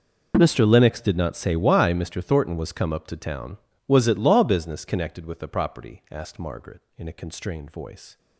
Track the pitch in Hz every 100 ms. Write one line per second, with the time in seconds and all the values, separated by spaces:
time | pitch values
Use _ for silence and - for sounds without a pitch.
0 | _ _ _ - 170 - 107 117 120 -
1 | - 87 85 - 95 82 104 190 98 87
2 | 85 - - 139 107 85 80 - 85 78
3 | - 82 82 69 60 98 _ _ - 135
4 | 117 104 120 226 165 92 82 76 - 95
5 | 80 - 80 82 76 101 76 - 57 -
6 | _ 76 78 - 80 58 - - _ -
7 | 82 - 85 - 101 82 71 82 58 57
8 | - _ _